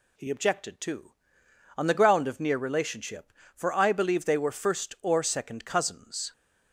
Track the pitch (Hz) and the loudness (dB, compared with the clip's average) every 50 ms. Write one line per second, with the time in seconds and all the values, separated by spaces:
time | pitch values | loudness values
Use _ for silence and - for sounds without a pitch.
0 | _ _ _ _ 139 135 139 - - 202 190 - - 107 92 _ - 180 151 - | _ _ _ _ -6 -6 -6 0 0 0 0 0 -8 -16 -14 _ -8 -8 -8 -8
1 | - - _ _ _ _ _ _ _ _ _ _ _ - - - 147 165 165 165 | -12 -18 _ _ _ _ _ _ _ _ _ _ _ -12 -6 -2 0 0 4 6
2 | 214 214 196 170 139 131 123 - 156 151 143 127 127 131 139 160 156 - - 113 | 8 6 6 6 2 -2 -4 -4 -2 0 0 0 -2 -2 -2 -2 -2 -4 -8 -10
3 | - - 110 98 - _ _ _ - - _ - - 170 - 185 190 214 202 185 | -10 -12 -12 -14 -16 _ _ _ -20 -20 _ -4 -4 -2 2 4 2 2 4 2
4 | 190 180 180 170 156 - 151 151 147 147 139 - - 202 180 - - - - _ | 2 2 0 0 2 2 2 2 2 -2 -4 -2 -2 -2 -2 -2 -6 -10 -12 _
5 | - 185 165 165 156 - - 135 - - 117 113 - - - 180 160 - 90 - | 0 0 0 2 2 0 -4 -4 -6 -8 -12 -12 -12 -2 0 0 0 0 -8 -10
6 | - - - - - - _ _ _ _ _ _ _ _ | -18 -12 -10 -10 -10 -10 _ _ _ _ _ _ _ _